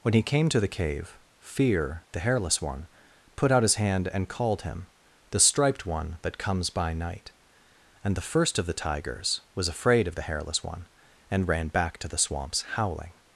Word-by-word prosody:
When 115 - +1
he 110 - +6
came 145 +5 +3
to 135 -6 +3
the 100 - +1
cave, 80 -7 -6 0.2
Fear, 95 - 0
the - - -6
Hairless 115 -9 +2
One, 75 +1 -8 0.5
put 140 - +2
out 130 -1 +7
his 110 -2 +6
hand 95 -4 0
and 95 0 -3
called 110 -5 -2
him 85 +2 -9 0.4
'The - - -2
Striped 140 -5 +7
One 85 0 -6
that - - -6
comes 90 -1 -1
by 85 -5 -2
night,' 85 +1 -8 0.7
and 100 -1 0
the 95 - -6
First 165 +1 +2
of - - 0
the 85 - -4
Tigers 75 -2 -2
was 95 -2 0
afraid 115 +7 +3
of - - -7
the - - -6
Hairless - - -3
One, 90 0 -11 0.4
and 95 -1 0
ran 80 -1 0
back - - -1
to - - -7
the - - -10
swamps 70 -2 +1
howling." 85 +2 -4
95 Hz, 195 wpm, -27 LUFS, 85-115 Hz, 0.7 s, out